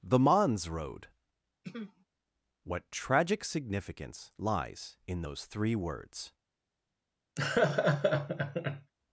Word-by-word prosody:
The 130 - +5
Mons 130 - +5
Road! 80 -2 -8 1.5
What - - -6
tragic 205 +6 +2
significance 105 - -6
lies - - -4
in 90 -2 -5
those 70 -3 -8
three 110 +2 -1
words! 85 -5 -7
105 Hz, 70 wpm, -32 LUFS, 85-135 Hz, 1.5 s, The